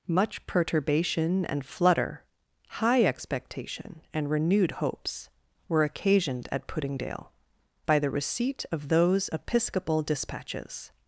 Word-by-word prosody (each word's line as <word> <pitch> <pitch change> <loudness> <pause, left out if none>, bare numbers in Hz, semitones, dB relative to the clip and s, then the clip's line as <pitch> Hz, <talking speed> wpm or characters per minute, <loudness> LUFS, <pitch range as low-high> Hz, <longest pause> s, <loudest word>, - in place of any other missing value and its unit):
Much 185 +5 0
perturbation 165 +2 +1
and 145 -3 -4
flutter, 180 +4 +2 0.4
high 235 +2 +3
expectation 185 -7 -4
and 150 -2 -2
renewed 165 +5 +3
hopes, - - -4 0.4
were 155 -1 +4
occasioned 150 - +1
at 135 - -4
Puddingdale, 140 -4 -5 0.6
by 155 -1 +5
the 145 -1 0
receipt 240 - 0
of 150 -3 -4
those 175 +5 +4
episcopal 185 -4 0
dispatches. 150 -2 -5
160 Hz, 110 wpm, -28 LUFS, 150-190 Hz, 0.6 s, by